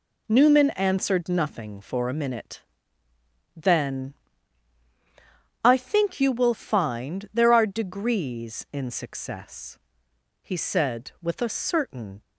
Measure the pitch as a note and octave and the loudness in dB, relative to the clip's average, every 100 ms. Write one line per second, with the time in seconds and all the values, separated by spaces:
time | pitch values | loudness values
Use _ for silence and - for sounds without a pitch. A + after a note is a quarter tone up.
0 | _ _ - A3+ D4+ D4 C#4 - F#3+ F#3+ | _ _ 2 6 6 6 4 2 0 0
1 | - F#3 F3+ F3 D3+ - G#2+ G2+ - B2+ | 0 -2 0 -2 -2 -4 -10 -12 -6 -2
2 | B2 D3 C#3 B2 - - _ _ _ _ | -2 -2 -4 -6 -10 -20 _ _ _ _
3 | _ _ _ _ _ - F#3+ E3 C#3+ C3+ | _ _ _ _ _ -4 2 2 2 -4
4 | C3 - _ _ _ _ _ _ _ _ | -8 -12 _ _ _ _ _ _ _ _
5 | _ _ _ _ _ _ B3 B3+ - G#4 | _ _ _ _ _ _ 2 2 2 0
6 | G#4 - C4+ A#3+ B3 A3+ - F#3 D3+ A#2 | 0 2 0 2 0 0 0 0 0 -2
7 | C3 F#3 G3+ A3+ A#3 A#3 A3 G#3 F#3+ G3 | -4 -8 -4 2 6 6 4 -2 -6 -4
8 | A3 A3 C#3 A#2 A2+ - - C#3+ B2+ - | -2 0 -2 -6 -8 -10 -8 -6 -4 -6
9 | - - - G2 G2 - - - _ _ | -10 -10 -10 -10 -10 -16 -16 -20 _ _
10 | _ _ _ _ _ F3 - F3+ C#3 A#2+ | _ _ _ _ _ -6 -2 0 0 -4
11 | - _ E3 - A#3+ - - E4 - B2+ | -10 _ -6 -4 -6 -4 -2 -2 -2 -8
12 | G#2 G2+ _ | -10 -12 _